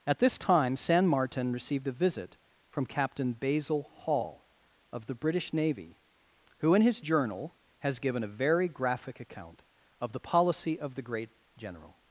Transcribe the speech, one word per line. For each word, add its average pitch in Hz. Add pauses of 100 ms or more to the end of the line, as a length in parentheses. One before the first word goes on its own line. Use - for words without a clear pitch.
At 147
this 254
time 135
San 170
Martin 131
received 135
a 135
visit 127 (320)
from 135
Captain 135
Basil 143
Hall, 113 (480)
of 117
the 127
British 160
navy, 135 (600)
who, 160
in 208
his 226
Journal, 139 (260)
has 139
given 123
a 107
very 147
graphic 127
account 85 (380)
of 117
the 120
policy 170
of 143
the 131
great 113 (280)
General. 87 (120)